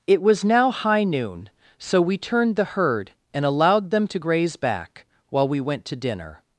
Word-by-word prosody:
It 390 +1 +5
was 215 -2 +4
now 240 +5 +5
high 215 -2 +1
noon, 115 - -4 0.3
so 185 - +1
we 185 +3 0
turned 235 +3 0
the 210 - +2
herd 120 - -2 0.2
and 145 0 -2
allowed 170 +7 +3
them 215 -1 +2
to 190 - -6
graze 165 -1 -1
back 100 -11 -5 0.2
while 135 0 +1
we 145 0 -2
went 145 +1 -5
to 150 - -7
dinner. 90 - -8
165 Hz, 190 wpm, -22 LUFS, 135-210 Hz, 0.3 s, It